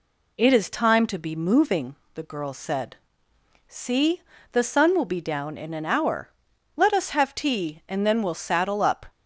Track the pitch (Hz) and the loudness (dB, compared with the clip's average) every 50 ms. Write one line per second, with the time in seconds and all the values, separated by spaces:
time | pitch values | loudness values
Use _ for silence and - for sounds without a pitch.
0 | _ _ _ _ _ _ _ - 220 262 269 226 180 - - - 233 226 226 226 | _ _ _ _ _ _ _ 2 4 6 6 4 2 0 -6 0 2 4 4 4
1 | 226 220 208 170 156 160 160 160 165 175 220 277 320 - 202 160 127 123 147 _ | 2 0 -2 -6 -6 -6 -4 -2 0 4 4 4 4 4 0 -2 -2 -6 -10 _
2 | _ _ _ - 160 _ - 147 147 143 127 - - - 151 135 123 - - _ | _ _ _ -14 -12 _ -8 -6 -6 -6 -8 -10 -6 -4 -4 -4 -4 -8 -12 _
3 | _ _ _ _ _ _ _ _ _ _ _ _ _ _ - - - - 247 262 | _ _ _ _ _ _ _ _ _ _ _ _ _ _ -18 -14 -6 -2 0 0
4 | 294 320 349 - _ _ - - - _ - 247 240 - - 285 294 339 381 359 | 2 0 0 -2 _ _ -20 -20 -20 _ -2 0 0 2 2 4 4 4 4 2
5 | - 175 185 175 160 - 151 143 143 151 156 - - 160 160 156 156 160 202 285 | 0 0 -4 -6 -4 -4 -4 -4 -4 -6 -8 -10 -10 -8 -8 -6 -2 -2 -2 0
6 | 320 233 131 69 - _ _ _ _ _ _ _ _ _ _ - 359 415 415 381 | 0 0 -2 -4 -8 _ _ _ _ _ _ _ _ _ _ 2 2 2 2 0
7 | - - - 294 277 - - - - 294 254 208 175 156 151 160 _ - 196 196 | -2 -2 0 0 0 0 -2 -4 -2 -2 -2 0 -4 -6 -8 -12 _ -8 -4 0
8 | 202 214 220 233 214 180 160 - - - 180 170 185 190 202 208 190 147 95 _ | 0 2 2 2 0 -2 -4 -6 -4 -2 0 0 0 0 0 0 2 0 0 _
9 | - - _ _ _ | -8 -20 _ _ _